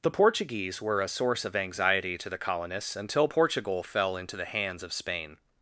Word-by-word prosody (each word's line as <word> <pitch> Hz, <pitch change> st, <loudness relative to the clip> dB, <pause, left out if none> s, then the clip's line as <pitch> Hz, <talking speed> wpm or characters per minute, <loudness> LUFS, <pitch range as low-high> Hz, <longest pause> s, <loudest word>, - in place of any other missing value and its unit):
The 165 Hz, -, +4 dB
Portuguese 160 Hz, -, +3 dB
were 105 Hz, -2 st, 0 dB
a 95 Hz, -, -1 dB
source 125 Hz, -2 st, +1 dB
of -, -, -6 dB
anxiety 95 Hz, -1 st, +2 dB
to -, -, -9 dB
the -, -, -5 dB
colonists 90 Hz, +3 st, -3 dB
until 125 Hz, +9 st, +2 dB
Portugal 150 Hz, -, +2 dB
fell 95 Hz, +1 st, 0 dB
into 90 Hz, +2 st, -8 dB
the 90 Hz, -2 st, -4 dB
hands 100 Hz, -5 st, -2 dB
of -, -, -6 dB
Spain. 80 Hz, -3 st, -4 dB
95 Hz, 190 wpm, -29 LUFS, 90-115 Hz, -, The